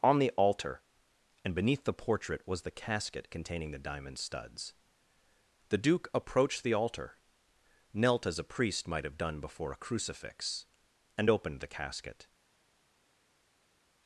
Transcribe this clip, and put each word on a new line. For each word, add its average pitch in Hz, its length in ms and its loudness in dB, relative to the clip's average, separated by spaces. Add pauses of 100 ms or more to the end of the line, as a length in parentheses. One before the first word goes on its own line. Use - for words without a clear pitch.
On 135 140 8
the 135 140 4
altar, 98 500 2 (640)
and 95 80 0
beneath 110 300 2
the 101 100 0
portrait, - 540 -2
was 92 160 -4
the 87 80 -8
casket - 580 -6
containing 82 400 -6
the 71 100 -8
diamond 67 380 -8
studs. - 560 -10 (960)
The 107 80 2
duke 143 360 2
approached - 500 2
the 117 100 2
altar, 104 460 -2 (720)
knelt 120 320 4
as 85 140 0
a 82 40 -6
priest - 440 -2
might 78 160 -2
have 76 140 -8
done 78 220 -2
before 73 320 -6
a 67 60 -10
crucifix, - 880 -6 (540)
and 107 100 6
opened 85 320 2
the - 80 -8
casket. - 600 -10 (1800)